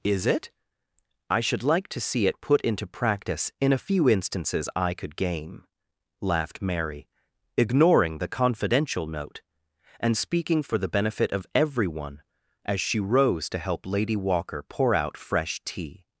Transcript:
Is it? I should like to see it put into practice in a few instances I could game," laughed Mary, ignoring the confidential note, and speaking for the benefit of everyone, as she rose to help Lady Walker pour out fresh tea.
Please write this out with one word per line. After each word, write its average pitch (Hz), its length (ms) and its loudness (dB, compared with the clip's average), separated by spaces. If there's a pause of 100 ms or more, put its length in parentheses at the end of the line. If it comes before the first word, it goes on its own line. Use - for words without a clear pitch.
Is 98 220 0
it? 170 260 0 (760)
I 101 100 2
should 113 240 -2
like 160 260 0
to - 120 -6
see 110 260 2
it - 140 -2
put 143 200 4
into 107 260 -2
practice 101 640 -2 (100)
in 139 100 4
a 135 60 4
few 170 320 2
instances 90 680 0
I 90 180 0
could 80 220 -10
game," 85 500 -4 (540)
laughed 85 420 -2
Mary, 82 460 -2 (480)
ignoring 120 640 4
the 87 100 -2
confidential 120 800 0
note, 76 340 -8 (580)
and 117 180 2
speaking 160 460 0
for 113 140 -2
the 92 100 0
benefit 107 440 0
of 98 220 -2
everyone, 85 680 -2 (440)
as 101 160 -2
she - 180 -2
rose 104 500 2
to 87 100 -4
help 90 260 -4
Lady 104 300 0
Walker 90 520 -2
pour 127 280 2
out 76 200 0
fresh - 480 -4
tea. 85 420 -10 (140)